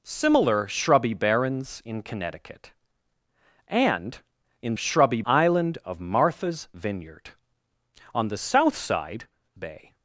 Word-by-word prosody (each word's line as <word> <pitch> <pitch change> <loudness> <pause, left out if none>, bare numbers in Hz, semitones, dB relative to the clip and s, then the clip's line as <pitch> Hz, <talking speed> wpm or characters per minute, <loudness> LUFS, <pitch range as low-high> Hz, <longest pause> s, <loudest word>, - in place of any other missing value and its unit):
similar 265 - +2
shrubby 120 +4 +3
barrens 130 +6 -1
in 110 -1 -9
Connecticut, 100 -6 -11 1.0
and - - 0 0.4
in 115 -1 -4
shrubby 120 +1 +3
Island 165 +5 +3
of 90 -2 -9
Martha's 160 - -1
Vineyard, 90 -4 -9 0.8
on 115 -2 -1
the 105 - -6
south 285 - +3
side - - -5 0.3
Bay. - - -15
115 Hz, 100 wpm, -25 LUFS, 105-165 Hz, 1.0 s, shrubby